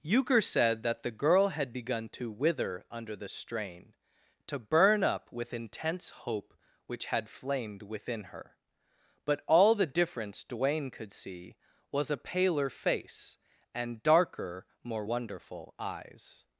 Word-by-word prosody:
Euchre 245 - +5
said 115 - +5
that 115 0 -1
the 120 - -2
girl 175 - +5
had 145 -7 -3
begun 115 -2 -4
to 120 -2 -6
wither 130 - 0
under 115 -2 -7
the 100 -1 -9
strain, 100 -6 -6 0.5
to 140 - -3
burn 185 - +5
up - - 0
with 120 0 -7
intense 160 - -2
hope 110 -4 -6 0.3
which - - -4
had - - -1
flamed 120 -7 -5
within 110 +1 -6
her. 95 - -14 0.7
But 145 0 0
all 195 +7 +8
the 200 -3 +3
difference 135 - -1
Duane 140 +1 -1
could 110 -5 -11
see 90 -2 -6 0.4
was 145 0 0
a 150 - 0
paler 165 -3 +1
face - - -2 0.4
and 120 -2 -4
darker, 155 - +3 0.2
more 110 -3 -4
wonderful 120 +2 -6
eyes. - - -8
120 Hz, 140 wpm, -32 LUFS, 110-160 Hz, 0.7 s, all